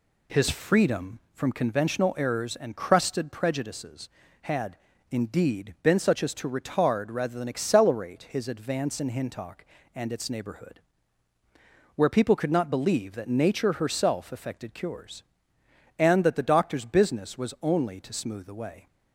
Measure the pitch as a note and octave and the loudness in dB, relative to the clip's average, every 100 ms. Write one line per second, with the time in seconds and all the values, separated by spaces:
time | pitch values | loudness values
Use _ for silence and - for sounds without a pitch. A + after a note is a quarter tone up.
0 | _ _ _ C#3+ C3 - - G#3+ F3+ G2+ | _ _ _ 0 2 -2 2 4 4 0
1 | F#2 A2 _ - C#3 - A#2+ A#2+ D#3+ - | -6 -14 _ -4 -4 -2 -2 0 0 2
2 | F#3 - C3+ A#2 A#2 - A#2 G#2 - F#3 | 0 0 -2 -2 -4 -10 -12 -10 4 4
3 | - - - - E3+ C#3+ A2 - D#2+ D2+ | 4 -4 -8 -2 -2 -2 -8 -12 -16 -18
4 | - _ _ _ - C#3+ G#2 - _ _ | -20 _ _ _ -6 -6 -6 -12 _ _
5 | _ B2+ A#2 D#3+ E3 G2+ G2+ - D#3 F#3 | _ -2 0 2 2 0 -8 2 4 4
6 | - E3 D3+ - D3 B2+ - - D#3+ G#2+ | 4 2 -2 -6 -6 -6 -4 2 2 2
7 | G#2+ A#2 B2 A#2+ B2 - - G#3+ G#3+ A#2 | -4 -6 -6 -6 -8 -6 4 6 6 2
8 | F2 F#2 - C3+ B2 A2 A2 C3+ C#3+ - | -6 -12 -8 -6 -6 -8 -6 -4 -4 -2
9 | C#3 A#2+ B2+ - F2+ - _ - _ C3 | -4 -2 -4 -6 -12 -14 _ -20 _ -8
10 | A#2 A#2 - A2+ G2+ - - - _ _ | -8 -6 -6 -8 -8 -12 -16 -20 _ _
11 | _ _ _ _ _ _ _ _ _ - | _ _ _ _ _ _ _ _ _ 2
12 | D3+ G#3+ A3+ G3+ D3+ E3+ E3 C3+ D3+ D3+ | 4 6 4 4 4 0 2 0 2 0
13 | F#2+ G#2+ A2+ B2 D#3+ G#3+ G#3+ D#3+ D3+ - | -2 -10 -2 2 2 2 0 0 -4 0
14 | F#3 B2 - B2+ B2 - A2+ - F3 A#2+ | 0 0 -8 -12 -12 -12 -14 -10 -10 -10
15 | - - _ _ _ _ _ _ _ - | -14 -20 _ _ _ _ _ _ _ 2
16 | D#3+ F#3 E3+ D3 C3 D#3 - C#3 A#2 F3+ | 4 6 4 2 4 2 2 -6 2 2
17 | G3+ A2 F#2+ - B2 - D#3 F3 A#2+ F#2+ | 4 0 -8 -8 -8 -4 0 0 0 -6
18 | - A2+ A#2 G#2 F#2 G#2 A2 G2 _ _ | -12 -8 -8 -8 -12 -10 -10 -12 _ _
19 | _ | _